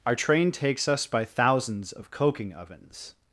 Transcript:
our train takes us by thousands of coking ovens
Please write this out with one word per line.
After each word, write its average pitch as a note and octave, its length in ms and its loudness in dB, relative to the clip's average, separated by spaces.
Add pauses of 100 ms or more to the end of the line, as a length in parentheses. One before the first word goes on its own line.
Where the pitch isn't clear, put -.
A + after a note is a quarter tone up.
our A#2+ 100 2
train E3 400 2
takes C#3 340 -2
us C#3+ 200 -2
by A2+ 180 0
thousands B2 640 2
of - 180 -16
coking C#3+ 440 0
ovens - 640 -18 (180)